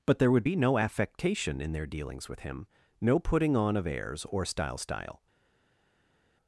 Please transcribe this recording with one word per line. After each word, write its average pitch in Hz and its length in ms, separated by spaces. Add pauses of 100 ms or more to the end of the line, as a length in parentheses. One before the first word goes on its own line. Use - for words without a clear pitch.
But 143 140
there 127 120
would 120 140
be 160 120
no 131 240
affectation 107 800
in 80 120
their 78 140
dealings 67 420
with 65 120
him, 67 260 (340)
no 123 180
putting 156 380
on 104 200
of 90 100
airs 65 420
or 95 160
style 69 320
style. 50 440 (1300)